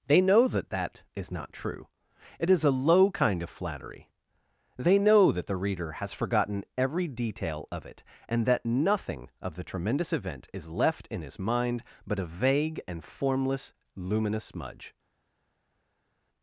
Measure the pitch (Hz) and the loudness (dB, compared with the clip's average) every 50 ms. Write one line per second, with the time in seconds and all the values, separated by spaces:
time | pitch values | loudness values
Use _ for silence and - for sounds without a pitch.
0 | _ - 143 180 185 185 196 226 254 240 120 101 - _ - 95 90 - _ - | _ 4 4 6 6 6 6 6 6 4 2 -2 -2 _ -4 -4 -4 -4 _ -12
1 | - _ _ 101 92 - 90 82 73 - - - - 107 - - - _ _ _ | -20 _ _ -8 -6 -6 -6 -8 -8 -10 -14 -8 -6 -6 -6 -6 -12 _ _ _
2 | _ _ _ _ - - - _ - 165 185 160 151 147 135 131 131 156 170 185 | _ _ _ _ -20 -20 -8 _ 2 2 2 4 4 2 2 4 4 4 6 6
3 | 190 202 - - 147 113 95 85 85 - - - 90 82 76 67 62 57 50 - | 6 4 4 0 0 2 2 0 -4 -6 -8 -6 -6 -6 -6 -8 -12 -14 -16 -16
4 | - _ _ _ _ _ _ _ _ _ _ _ _ _ _ - 127 170 196 202 | -20 _ _ _ _ _ _ _ _ _ _ _ _ _ _ 0 2 4 4 6
5 | 202 208 214 208 196 156 98 90 82 - 98 90 95 101 98 85 85 78 78 - | 6 6 8 8 8 6 4 2 -2 -2 -4 -2 0 -2 -2 -2 -4 -6 -4 -6
6 | 101 101 - - 123 92 117 110 95 - 104 101 - _ _ - 131 131 147 175 | -8 -8 -4 -6 -4 0 2 0 2 0 -2 -6 -6 _ _ -2 -2 -2 -2 -4
7 | 180 156 123 113 120 113 101 - 101 82 78 76 - _ 87 82 - 65 - - | -4 -4 -4 -4 -4 -4 -4 -4 -4 -4 -4 -6 -6 _ -8 -8 -8 -10 -18 -18
8 | _ - - - - - 117 117 113 123 123 - _ 117 117 131 156 190 214 - | _ -20 -20 -20 -8 -2 -2 0 2 2 2 2 _ -2 0 2 2 2 0 0
9 | - - 80 65 60 - _ _ - 92 78 87 87 - - 92 85 104 127 147 | -2 -6 -8 -8 -10 -16 _ _ -8 -8 -6 -6 -8 -6 -6 -4 -2 -2 -2 -2
10 | 170 - 170 131 92 92 71 65 - - - 95 82 80 80 98 131 156 156 - | -2 -2 -4 -4 -4 -6 -8 -8 -12 -10 -10 -10 -10 -8 -2 0 0 0 -2 -4
11 | - - - 92 78 69 - - 92 107 117 120 123 123 120 117 - - - _ | -10 -10 -8 -8 -8 -10 -10 -6 -4 -2 -2 0 -2 -2 -4 -6 -8 -12 -20 _
12 | - 104 104 95 90 82 82 87 117 135 135 143 151 160 160 - - - 87 82 | -6 -4 -4 -4 -4 -6 -4 -2 0 0 2 0 0 -2 -6 -8 -8 -8 -8 -8
13 | - - - - 139 135 131 135 135 131 135 135 - - _ _ _ _ _ 98 | -8 -14 -8 -4 -2 0 0 0 0 0 -2 -4 -6 -12 _ _ _ _ _ -8
14 | 90 92 104 110 110 107 104 110 - - - 87 69 60 52 - - - _ _ | -4 -2 0 0 0 0 -2 -4 -6 -8 -10 -10 -10 -10 -12 -14 -18 -18 _ _
15 | _ _ _ _ _ _ _ _ _ _ _ _ _ _ _ _ _ _ _ _ | _ _ _ _ _ _ _ _ _ _ _ _ _ _ _ _ _ _ _ _
16 | _ _ _ _ _ _ _ _ | _ _ _ _ _ _ _ _